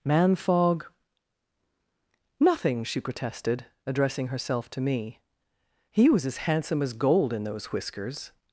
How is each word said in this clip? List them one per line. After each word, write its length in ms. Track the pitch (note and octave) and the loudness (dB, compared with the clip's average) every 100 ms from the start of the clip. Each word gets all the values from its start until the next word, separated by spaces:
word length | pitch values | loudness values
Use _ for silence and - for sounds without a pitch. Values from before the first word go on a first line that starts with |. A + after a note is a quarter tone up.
"Man 320 | C#3 D#3 F#3 | 2 4 4
fog 520 | F#3 - F3+ F3 E3+ - _ _ _ _ _ _ _ _ _ _ _ _ _ _ _ | 2 2 4 4 0 -6 _ _ _ _ _ _ _ _ _ _ _ _ _ _ _
nothing," 440 | E4 E4+ D#3 A#2+ | 2 4 0 -2
she 160 | A2+ C3+ | -4 -6
protested, 680 | - - A#2 - A2+ B2 - _ | -6 -6 -8 -4 -4 -4 -6 _
addressing 440 | - C3+ C#3 C#3 B2+ | -6 0 0 -2 -6
herself 380 | B2+ - B2 - | -6 -4 -4 -4
to 100 | - | -4
me. 380 | C3+ B2+ A2 - _ _ _ _ _ _ _ | -2 -2 -6 -14 _ _ _ _ _ _ _
"He 180 | - C4+ | 4 6
was 160 | A3 | 4
as 240 | C3 - - | 0 -4 -2
handsome 340 | D#3+ - D#3 | -2 0 -2
as 120 | C#3 | -2
gold 400 | A2+ C3+ F3+ C3+ | 0 2 2 2
in 100 | A2 | -2
those 300 | G#2+ G#2+ - | -4 -8 -6
whiskers. 580 | G#2 - - G2+ C#3+ - _ _ | -6 -6 -8 -8 -10 -16 _ _